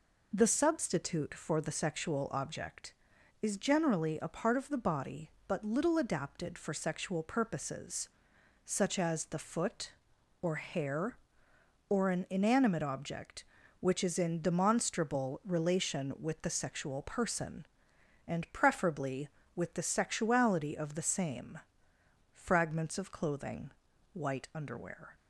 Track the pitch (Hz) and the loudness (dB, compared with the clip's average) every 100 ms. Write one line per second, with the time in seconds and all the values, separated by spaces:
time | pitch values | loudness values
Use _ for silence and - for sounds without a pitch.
0 | _ _ _ 196 226 - 294 320 - 175 | _ _ _ 4 6 6 4 2 -2 -2
1 | - 165 147 - - 156 156 - 156 - | 0 -4 -4 -8 -2 0 0 -2 -4 -2
2 | - 139 139 135 139 - 82 - - _ | -4 -2 -2 -4 -4 -8 -10 -12 -20 _
3 | _ _ _ _ 220 202 - 302 320 185 | _ _ _ _ -4 -2 2 4 4 2
4 | 160 156 160 - 226 247 262 285 208 151 | 0 -2 -6 0 0 0 -2 0 0 0
5 | 135 139 156 - - 196 214 240 339 330 | -4 -10 -14 -20 -4 -4 0 2 4 4
6 | 247 156 139 - 175 180 - 151 165 156 | 2 -2 -4 -6 -8 -8 -8 -4 -4 -4
7 | - 175 - - 220 151 - - - - | -4 -4 -2 -2 -2 -4 -6 -8 -8 -8
8 | - _ _ _ _ _ - - 196 - | -8 _ _ _ _ _ -6 0 0 2
9 | 170 160 - 156 - - 175 - - - | 0 -2 -4 -8 -6 -2 -2 -4 -14 -14
10 | _ _ _ _ 175 151 - 180 143 143 | _ _ _ _ -2 -2 -4 -4 -2 -2
11 | 208 - _ _ _ _ _ _ _ 202 | -2 -6 _ _ _ _ _ _ _ 4
12 | 190 180 190 190 208 262 254 165 147 135 | 4 2 0 2 6 6 6 4 -2 -4
13 | 143 143 - - - - - _ 180 180 | -6 -10 -10 -16 -18 -20 -20 _ 0 2
14 | 185 165 170 165 170 175 196 233 - - | 0 0 0 2 2 4 4 4 2 -2
15 | 151 143 131 - 202 175 165 185 - 143 | -2 -2 -2 -6 0 2 4 2 0 -2
16 | 135 - 156 156 165 - 135 - 156 135 | -4 -4 -6 -4 -4 -4 -6 -6 -6 -6
17 | - - 233 - - - - _ _ _ | -6 -2 -2 -2 -6 -10 -16 _ _ _
18 | _ _ - 170 170 - 277 - 180 151 | _ _ -6 -4 -4 4 4 6 0 0
19 | 135 131 147 _ _ - 170 - - - | -4 -4 -8 _ _ -4 -2 -2 0 0
20 | 190 - 220 247 240 180 147 - 151 151 | 0 0 4 6 6 4 0 -4 -4 -2
21 | - - 170 123 - 170 - _ _ _ | -2 0 -2 -4 -10 -14 -18 _ _ _
22 | _ _ _ - - 175 165 160 160 - | _ _ _ -20 4 4 4 0 -2 -4
23 | 185 - 160 143 131 - 135 - _ _ | -8 -4 -2 -2 -6 -8 -12 -16 _ _
24 | _ 180 143 135 - 160 139 123 90 - | _ -6 -4 -4 -6 -10 -8 -10 -10 -14
25 | 160 - | -16 -20